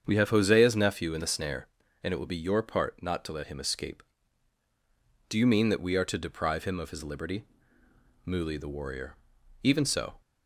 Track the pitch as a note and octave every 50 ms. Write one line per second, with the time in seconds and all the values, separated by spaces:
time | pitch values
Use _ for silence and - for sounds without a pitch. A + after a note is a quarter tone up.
0 | _ - G2+ G#2+ G#2 - A2+ G#2+ G2 F#2+ G#2+ A2+ A#2 B2 A2 G#2+ G#2 G2+ - -
1 | F2 E2 D#2+ D#2+ E2 - - - D#2+ D2 C2+ B1+ - _ _ _ _ _ _ _
2 | - F#2 F#2 D2+ - D#2 F2+ E2 D#2+ F#2 G2+ A2 A2 - - G2 D2+ - - -
3 | - F2 F2 - _ - D#2 D2+ D2 - D2+ C2+ - - - - - - - -
4 | _ _ _ _ _ _ _ _ _ _ _ _ _ _ _ _ _ _ _ _
5 | _ _ _ _ _ _ - A2 A#2+ B2 A2 G#2 A2+ A2 G2+ - D#2+ F#2 F2+ F#2
6 | F#2 - - F#2 E2 E2 - - E2+ D#2+ D#2 D#2+ - G2 F#2 F2 D#2+ - - D2+
7 | D#2 D2 D2 C#2+ E2 E2+ F#2+ G#2 - _ _ _ _ _ _ _ _ _ _ _
8 | _ _ _ _ _ F2+ F#2 F2+ E2 D#2+ D#2 D2+ D#2+ D2 C#2+ D2 C#2+ C2+ C2 C2
9 | C2 D2 - _ _ _ _ _ _ - - - - B2+ C#3+ D#3+ D3 - - -
10 | - - - - _ _ _ _ _